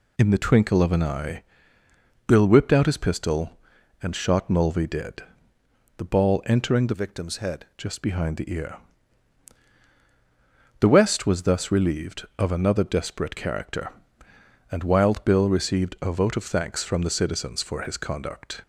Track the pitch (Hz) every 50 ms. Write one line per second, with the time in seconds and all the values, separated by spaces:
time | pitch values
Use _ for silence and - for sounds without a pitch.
0 | _ _ _ - 113 104 101 95 - - 127 113 107 - 104 92 87 85 87 85
1 | 82 73 69 67 76 76 82 82 _ _ _ _ _ _ _ _ _ _ _ _
2 | _ _ _ _ _ - 120 107 104 98 107 139 143 - 143 139 143 156 143 -
3 | - 87 85 - - 82 78 78 82 80 - _ _ _ _ _ _ _ _ _
4 | - 90 85 - - - 90 95 - - 95 87 85 82 85 87 82 80 - 76
5 | - - - - - - _ _ _ _ _ _ _ _ _ _ _ _ _ -
6 | 92 - - 98 98 98 98 - - - 117 120 - - 127 123 123 113 107 87
7 | 101 - _ - 85 85 - - 110 95 78 - - _ _ - - 101 - -
8 | - 104 90 90 85 80 78 - 78 - 87 82 76 - - - _ _ _ _
9 | _ _ _ _ _ _ _ _ _ - _ _ _ _ _ _ _ _ _ _
10 | _ _ _ _ _ _ _ _ _ _ _ _ _ _ _ _ - 104 127 190
11 | 214 208 - - - 104 92 87 90 95 90 87 - - 98 98 98 87 78 76
12 | 82 98 - - - _ _ - 104 87 87 85 92 98 101 107 95 - - 85
13 | - - _ - 80 76 - - - 85 60 50 - - - - - - - -
14 | _ _ _ _ - _ - - _ _ _ _ _ _ - 90 90 87 92 95
15 | 101 104 107 - - - 95 95 98 98 95 90 - - 98 92 92 90 - _
16 | - 92 85 90 95 110 - 117 - - - 90 82 - - - - - 98 85
17 | 87 82 - - 92 80 90 - - 85 - - - - - - - - - -
18 | - - 73 73 67 - - - - _ - - -